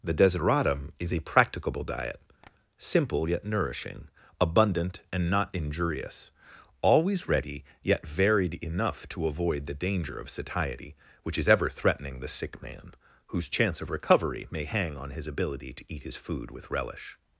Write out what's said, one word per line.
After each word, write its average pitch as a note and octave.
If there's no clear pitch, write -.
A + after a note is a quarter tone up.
The -
desideratum F2
is E2+
a E2
practicable -
diet, A#1+
simple D#2+
yet E2+
nourishing, D2
abundant F2+
and F2
not G2
injurious; D#2
always D#3+
ready, C#2+
yet F#2
varied F#2
enough E2+
to D#2+
avoid D2+
the C#2
danger F2
of A#1
satiety, -
which -
is D#2+
ever F#2+
threatening C#2
the B1+
sick -
man, -
whose -
chance -
of E2+
recovery D#2
may D#2
hang E2
on C#2
his C2+
ability C#2+
to -
eat C#2+
his C2
food A#1+
with B1+
relish. C2